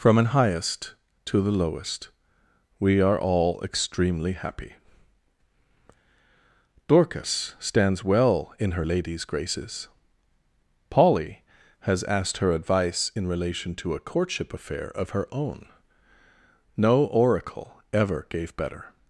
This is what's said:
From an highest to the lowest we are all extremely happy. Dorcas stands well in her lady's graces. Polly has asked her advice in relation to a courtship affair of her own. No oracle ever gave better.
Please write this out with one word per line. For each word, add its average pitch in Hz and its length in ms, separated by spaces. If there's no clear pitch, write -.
From 113 160
an 113 160
highest 113 600
to 101 160
the 101 80
lowest 85 580
we 98 220
are 98 180
all 87 420
extremely 90 680
happy. - 440
Dorcas - 720
stands 98 420
well 98 560
in 98 140
her 85 140
lady's 82 400
graces. - 640
Polly 135 520
has 92 240
asked 98 340
her 92 140
advice 87 640
in 95 100
relation 87 500
to 85 180
a 78 80
courtship - 500
affair - 380
of - 220
her 101 220
own. 127 360
No 120 300
oracle - 760
ever 98 340
gave 82 300
better. 69 340